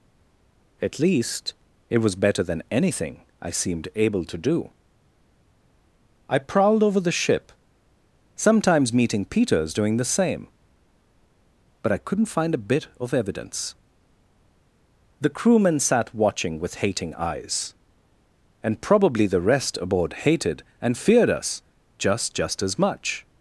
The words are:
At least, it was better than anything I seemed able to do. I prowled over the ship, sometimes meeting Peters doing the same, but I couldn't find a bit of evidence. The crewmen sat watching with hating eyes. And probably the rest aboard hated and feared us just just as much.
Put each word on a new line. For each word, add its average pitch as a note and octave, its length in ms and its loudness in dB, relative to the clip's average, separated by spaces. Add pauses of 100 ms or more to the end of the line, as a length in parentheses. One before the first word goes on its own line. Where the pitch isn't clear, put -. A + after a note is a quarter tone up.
(800)
At - 180 -4
least, D3+ 540 0 (360)
it A#2+ 100 2
was G#2+ 160 2
better G2+ 280 2
than E2 280 -4
anything A2+ 500 -2 (200)
I E2+ 100 -8
seemed E2+ 440 -6
able G#2+ 300 0
to - 120 -12
do. C#3+ 340 -2 (1600)
I C3+ 100 2
prowled G#3 440 4
over G3+ 160 2
the E3+ 120 0
ship, - 400 -2 (840)
sometimes E3+ 580 4
meeting A#2 320 0
Peters E2+ 480 0
doing G#2+ 240 0
the B2 80 -2
same, A#2+ 440 -2 (1300)
but G3+ 100 0
I F#3+ 60 2
couldn't G#3 360 -2
find E3 200 0
a G#2+ 160 -6
bit C#3 200 -2 (100)
of B2 140 -4
evidence. - 640 -6 (1500)
The C#3+ 80 0
crewmen F#3+ 500 4
sat B2 340 0
watching G2 460 0
with E2+ 160 -6
hating F#2+ 400 -4
eyes. - 600 -8 (880)
And A2 200 -4
probably D3+ 460 4
the F#2 120 2
rest A#2 380 0
aboard F#2 500 -2
hated D3+ 360 0 (180)
and B2 160 -2
feared G#3+ 320 4
us - 340 -4 (340)
just - 360 -2
just - 280 -4
as F#2+ 160 -4
much. - 500 -4 (140)